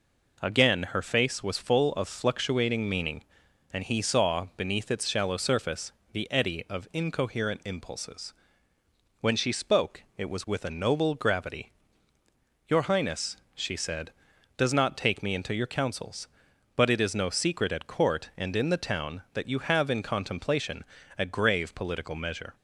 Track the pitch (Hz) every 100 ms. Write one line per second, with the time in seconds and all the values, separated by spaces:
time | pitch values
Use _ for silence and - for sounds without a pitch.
0 | _ _ _ _ 98 113 127 92 85 95
1 | - 117 127 - 98 - - 123 147 -
2 | 95 - 120 - - 127 117 113 104 92
3 | 82 76 _ _ _ _ _ 95 101 113
4 | - 127 95 82 95 - 92 101 - 117
5 | - 110 98 90 - 127 - 80 - _
6 | _ 107 - 131 107 82 - 95 - 160
7 | 165 - 123 120 107 104 101 90 - -
8 | - - - _ _ _ _ _ _ _
9 | _ _ 113 113 123 117 - 202 98 -
10 | _ - 95 92 - 98 87 80 101 151
11 | 156 147 110 92 - 80 - _ _ _
12 | _ _ _ _ _ _ _ 160 151 190
13 | 117 82 - - _ - - 92 - 80
14 | 78 _ _ _ _ - 127 143 135 -
15 | 117 98 101 95 92 107 120 - 135 -
16 | - - - _ _ _ _ - 120 117
17 | 104 104 92 - 170 175 95 82 - -
18 | 143 80 - - 92 104 147 175 - 92
19 | 76 87 - - - 131 - 165 139 120
20 | - 107 98 90 - 147 - 78 - -
21 | - - 92 95 110 95 80 - 87 85
22 | 78 80 85 82 - -